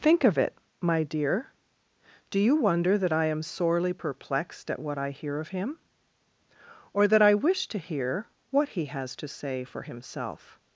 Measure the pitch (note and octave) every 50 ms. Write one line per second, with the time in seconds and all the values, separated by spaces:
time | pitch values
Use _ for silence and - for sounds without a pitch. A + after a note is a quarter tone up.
0 | - D4+ E4 E4 - A3 D#3+ C#3+ A#2 - _ _ _ _ _ _ - E3+ E3 D#3+
1 | D#3+ D3+ - D3+ D3 C#3 E3 A3+ C#4 - _ _ _ _ _ _ _ _ _ _
2 | _ - - _ _ _ - G3 G3+ A3+ C#4+ D#4 C4+ G3 E3+ E3+ F3 F3+ G3+ G3+
3 | F#3 F3 D#3 D#3+ D#3+ D#3 D#3 D#3 D#3+ - - - F3+ E3 E3+ E3+ F3 F3+ F3+ -
4 | - D3+ C3 _ - - C#3 C#3 E3+ - - - - - - - D3+ D3 D3 C#3+
5 | C#3 C#3 C#3+ - - D3 C#3+ D3 D#3+ - - F#3 F#3+ B3 D#4+ _ _ _ _ _
6 | _ _ _ _ _ _ _ _ _ _ _ _ - - - - - - _ G3
7 | G#3 G3 A3 G#3+ G#3+ G#3 G#3 G#3 A3+ E4 F#4+ - - - - G3 - - E3 C#3
8 | B2+ B2+ C3+ G3 A3+ _ _ _ _ _ - C#4 D4 C#4+ - F3+ D3+ C3+ C#3+ C#3+
9 | C3 B2+ - - - C#3 - - - C#3 C3 C3 B2+ - - - - D#3 B2 -
10 | - - - D3 B2+ A2 D#2+ - - - - _ _ _ _